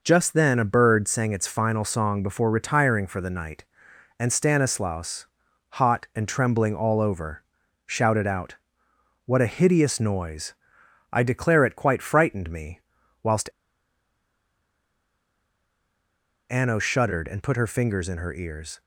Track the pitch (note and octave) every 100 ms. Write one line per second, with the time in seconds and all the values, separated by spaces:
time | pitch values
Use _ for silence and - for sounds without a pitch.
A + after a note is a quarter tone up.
0 | - F3 - D#3 D3+ A#2+ G#2 A#2+ A#2+ A2
1 | G2+ - A2 G2 - - A2+ A2 G#2 A#2+
2 | G#2+ G2+ G2 - A2+ A2 - D3 C#3 A2
3 | F#2+ G2 F#2 F2+ D#2+ D2+ _ _ - -
4 | _ _ A#2+ - D3+ D3 C3 - F#2+ E2
5 | E2+ - - _ _ _ _ - B2+ A#2+
6 | - - G#2+ - B2 A2+ A2 G2 A2 A2
7 | G#2+ E2+ D#2 D2+ _ _ _ _ - -
8 | A#2 A2 G2+ F#2+ - - _ _ _ _
9 | _ _ - B2+ A#2 - F3+ F3 D3 -
10 | G#2+ G2 E2+ D#2 - _ _ _ _ _
11 | _ - B2+ A#2+ - D#3+ B2 - C#3+ A#2+
12 | - D3+ E3 G2+ E2 E2 D2+ F2+ _ _
13 | _ _ A2 G#2+ - _ _ _ _ _
14 | _ _ _ _ _ _ _ _ _ _
15 | _ _ _ _ _ _ _ _ _ _
16 | _ _ _ _ _ B2+ B2+ G#2+ - C3+
17 | A#2 E2+ D#2+ G2 - A#2+ A2+ - A#2+ G2
18 | F2+ E2+ F2 D2 E2+ D2+ D#2 -